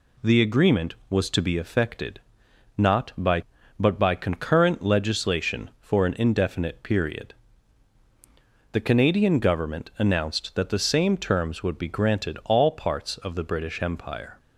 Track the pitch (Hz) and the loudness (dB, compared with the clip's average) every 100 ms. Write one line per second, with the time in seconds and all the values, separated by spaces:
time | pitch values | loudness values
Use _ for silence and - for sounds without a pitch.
0 | _ _ 110 117 110 117 185 104 82 - | _ _ 2 4 4 4 4 4 0 -10
1 | - 95 92 - 87 85 82 - 117 - | -2 -2 0 -2 0 -2 -2 -2 -2 -4
2 | 62 - _ _ _ _ _ - 101 107 | -12 -12 _ _ _ _ _ 0 2 2
3 | - - 92 87 - _ _ - 104 95 | -2 -4 0 0 -2 _ _ 0 0 2
4 | 98 90 - 87 - 160 175 175 98 104 | 0 0 -4 -6 0 2 2 0 2 2
5 | 101 107 - 85 - 60 - _ _ 101 | 2 -4 -2 -2 -4 -8 -12 _ _ 0
6 | 92 - 117 104 92 - 82 - - 104 | 0 0 0 2 0 -2 -6 -6 -2 -2
7 | 78 - - - _ _ _ _ _ _ | -2 -6 -14 -20 _ _ _ _ _ _
8 | _ _ _ _ _ _ _ 110 - 120 | _ _ _ _ _ _ _ -4 2 4
9 | 139 190 208 147 95 82 78 78 - - | 4 4 2 2 2 0 -2 -6 -10 0
10 | 104 87 78 - - - 92 101 - 151 | 2 2 -2 -8 -6 -6 -2 -2 0 0
11 | 185 196 - 92 82 80 92 78 85 - | 0 -2 0 0 0 -4 -6 -6 -8 0
12 | 110 104 - 76 - 113 151 156 92 71 | 0 0 -4 -10 0 2 2 0 -4 -4
13 | - - 95 87 80 82 80 - 87 85 | -8 -10 -8 -6 -4 -4 -6 -6 -6 -6
14 | - 62 - - _ | -10 -12 -14 -20 _